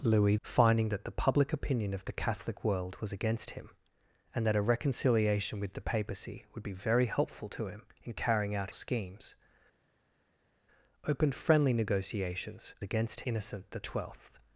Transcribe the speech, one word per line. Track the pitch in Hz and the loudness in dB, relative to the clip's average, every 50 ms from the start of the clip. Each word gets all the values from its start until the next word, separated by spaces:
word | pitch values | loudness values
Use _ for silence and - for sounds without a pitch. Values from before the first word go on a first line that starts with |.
| - | 4
Louis., | 113 110 107 104 101 104 107 | 6 6 6 6 6 4 2
finding | - - - - 120 113 113 113 110 107 | 0 0 4 6 6 6 6 4 2 0
that | 104 - - | -2 -4 -6
the | - - - | -6 -4 2
public | - 139 123 143 139 - - | 2 4 4 4 2 2 0
opinion | 131 - - 135 117 107 98 95 | -2 0 0 0 0 0 0 -2
of | 95 - | -2 -4
the | - | -6
Catholic | - - - 120 104 - - - 104 - | -6 -2 -2 -2 -2 -2 -4 -8 -8 -2
world | - 110 98 92 92 92 - - | 0 0 0 0 -2 -4 -6 -6
was | - 98 | -6 -6
against | 101 95 - 110 113 113 - - | -4 -2 -2 -2 0 -2 -4 -6
him, | - - - - - _ _ _ _ _ _ _ _ _ _ _ - | -6 -10 -14 -14 -20 _ _ _ _ _ _ _ _ _ _ _ -4
and | 120 113 | 0 2
that | 110 107 | 2 2
a | 107 | 4
reconciliation | 101 110 117 - - 143 127 - - 131 117 110 107 104 104 104 - - - 101 | 4 2 2 2 2 -2 0 2 2 4 4 4 4 2 2 2 0 -2 -2 -4
with | 101 98 | -6 -6
the | - - | -6 -8
Papacy | - - - 110 104 - 101 - - - 98 107 - _ _ | -6 -2 -2 -2 -2 -4 -6 -6 -6 -8 -10 -12 -16 _ _
would | 113 107 | -10 -8
be | 104 92 | -8 -8
very | 92 - 113 113 123 127 | -4 0 2 2 4 2
helpful | 110 - - - - - - - 101 | 2 2 0 0 0 -2 -12 -10 -10
to | - - 113 | -6 -6 -6
him | 95 95 107 - _ - _ _ | -6 -6 -10 -16 _ -20 _ _
in | 123 | -10
carrying | 110 - - 120 113 107 104 101 104 | -8 -4 0 0 2 2 2 0 -2
out | 101 98 92 | -4 -4 -4
schemes, | - - - - 123 117 98 90 95 104 - - - _ _ _ _ _ _ _ _ _ _ _ _ _ _ _ _ _ _ _ _ _ _ _ _ _ _ _ _ _ _ _ _ _ - | -6 -8 -4 -4 -4 -4 -4 -8 -12 -12 -14 -14 -14 _ _ _ _ _ _ _ _ _ _ _ _ _ _ _ _ _ _ _ _ _ _ _ _ _ _ _ _ _ _ _ _ _ -2
opened | - 143 - 151 143 - | -2 2 2 2 0 0
friendly | - - - 156 151 147 135 120 | -2 2 4 4 6 6 4 2
negotiations | 113 110 - 104 98 95 - - 104 95 90 90 - - 104 98 98 - - - _ | 2 2 2 0 0 0 -2 -2 -2 -2 -2 -4 -6 -8 -8 -10 -10 -12 -12 -8 _
against | 104 95 - 110 113 110 - - - | -6 -2 0 0 0 0 -2 -4 -4
Innocent | 131 113 110 101 - - 98 95 _ | -4 -2 -2 -2 -4 -6 -8 -10 _
the | - 104 | -10 -8
Twelfth. | - - - 117 90 80 - - - - - - _ _ _ | -8 -4 -4 -4 -6 -6 -12 -16 -20 -20 -20 -20 _ _ _